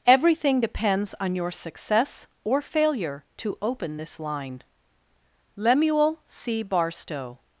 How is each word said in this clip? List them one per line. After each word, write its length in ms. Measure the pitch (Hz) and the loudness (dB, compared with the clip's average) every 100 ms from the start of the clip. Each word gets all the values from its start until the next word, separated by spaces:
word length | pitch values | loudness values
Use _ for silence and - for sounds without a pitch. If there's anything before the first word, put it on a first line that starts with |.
| - | 8
Everything 540 | 262 330 320 294 262 | 6 6 2 2 0
depends 540 | 233 - 208 190 208 - | 0 0 0 0 -2 -4
on 160 | 190 | -4
your 160 | 180 175 | -2 -4
success 760 | - 165 - - 214 277 - - _ | -6 -12 -12 0 2 2 -6 -16 _
or 160 | 214 269 | -2 -2
failure 640 | - 311 311 269 160 139 _ - | 0 0 2 0 -4 -6 _ -8
to 200 | 214 - | -6 -4
open 380 | 214 254 156 151 | -4 -4 -6 -8
this 240 | 156 - | -10 -8
line. 420 | 151 147 135 127 - _ _ _ _ _ _ _ _ - | -6 -6 -8 -12 -16 _ _ _ _ _ _ _ _ -2
LEMUEL 640 | 220 269 311 302 302 320 _ | 2 4 4 4 2 0 _
C. 360 | - - 220 | -10 -4 -4
BARSTOW. 760 | 196 185 165 - - 147 127 123 _ _ | 0 0 0 -4 -10 -8 -10 -14 _ _